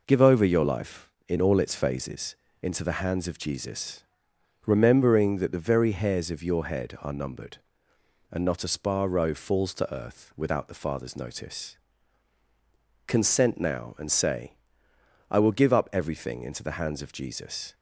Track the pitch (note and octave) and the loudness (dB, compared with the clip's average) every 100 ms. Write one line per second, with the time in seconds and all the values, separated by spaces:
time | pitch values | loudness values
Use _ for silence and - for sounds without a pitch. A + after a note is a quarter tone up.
0 | - C3+ C3+ B2+ G2 E2+ C#2+ A#1+ - - | 4 8 8 8 6 4 2 0 -6 -14
1 | - _ - F2 F#2 G2 - - C2 B1+ | -20 _ -4 2 4 4 2 -2 -2 -2
2 | - - - - _ _ F2+ E2+ E2 D#2+ | -8 -10 -12 -14 _ _ -6 -4 -4 -2
3 | F#2 F#2 E2+ D#2+ D2+ C#2 B1 G#1+ - - | -2 -2 -4 -8 -8 -6 -8 -10 -12 -16
4 | _ _ _ _ _ _ - G#2 A#2 C3 | _ _ _ _ _ _ 2 6 8 6
5 | B2 A2 G2+ G2 F2+ F2 E2 A#2 A#2 F2+ | 6 4 4 0 -2 -4 2 2 2 0
6 | G#2 F#2 E2 D#2 E2+ E2+ D2+ D2 A#1+ - | -2 -2 -4 -6 -2 -2 -2 -6 -8 -10
7 | D2 C#2+ C#2 B1 A1+ - _ _ _ _ | -8 -6 -8 -10 -16 -18 _ _ _ _
8 | _ _ _ F#2 F2+ E2+ F2 - G2+ G2 | _ _ _ -2 -2 -2 -4 -4 -2 -2
9 | G2 F2+ D#2+ D#2 - F#2+ F#2+ - - C2+ | 0 2 0 -2 -2 0 0 -4 -6 -6
10 | A#1 - - - D2+ D2 - - D#2 C#2 | -10 -16 -20 -8 -4 -4 -6 -8 -6 -6
11 | B1+ C#2+ A#1+ - - - - _ _ _ | -8 -12 -12 -12 -14 -14 -16 _ _ _
12 | _ _ _ _ _ _ _ _ _ _ | _ _ _ _ _ _ _ _ _ _
13 | - A2+ G#2+ - B2 - E2+ B1+ A#1 - | 0 2 2 2 2 2 -4 -4 -10 -12
14 | D2+ - D#2 B1 B1 _ _ _ _ _ | -4 0 0 -2 -10 _ _ _ _ _
15 | _ _ _ G#2 G#2+ G#2 C#3 A#2 - F#2+ | _ _ _ 4 4 4 4 4 2 -4
16 | D#2+ D#2 A#1+ A#1+ B1 - D#2 D#2 D#2+ C#2+ | -4 -6 -8 -8 -10 -8 -8 -4 -4 -6
17 | C#2+ - C2 - - - - _ | -10 -10 -10 -10 -12 -12 -14 _